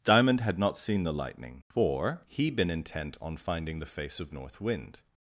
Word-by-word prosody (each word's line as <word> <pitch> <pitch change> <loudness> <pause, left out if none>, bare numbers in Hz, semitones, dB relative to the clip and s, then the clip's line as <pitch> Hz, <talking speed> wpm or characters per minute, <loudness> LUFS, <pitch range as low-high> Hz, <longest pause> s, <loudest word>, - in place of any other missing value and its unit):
Diamond 120 +4 +8
had 100 -6 0
not 100 +1 +2
seen 100 -4 +2
the 80 -2 0
lightning, 65 -2 -7
for 170 - +1
he 150 +1 +1
been 95 - +2
intent 80 -3 -5
on 80 0 -7
finding 80 -3 -4
the 80 - -7
face - - -5
of 70 - -9
North 65 -2 -12
Wind. - - -4
80 Hz, 195 wpm, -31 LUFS, 75-105 Hz, -, Diamond